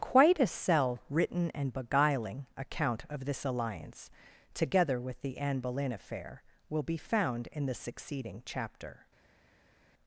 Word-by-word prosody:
Quite 295 +5 +8
a 255 - +7
cell 135 -12 +2
written 170 +3 +1
and 140 -3 -2
beguiling 135 -1 +2
account 120 -3 -2
of 150 -3 -6
this 140 0 -3
alliance, 120 -5 -4 0.4
together 170 -10 +3
with 125 0 -7
the 135 -2 -5
Anne 140 -2 -1
Boleyn 125 +1 -2
affair, 105 - -9 0.3
will 155 0 0
be 165 +4 -2
found 145 - 0
in 150 -2 -2
the 130 - 0
succeeding 120 +1 -8
chapter. - - -7
135 Hz, 135 wpm, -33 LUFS, 125-155 Hz, 0.4 s, Quite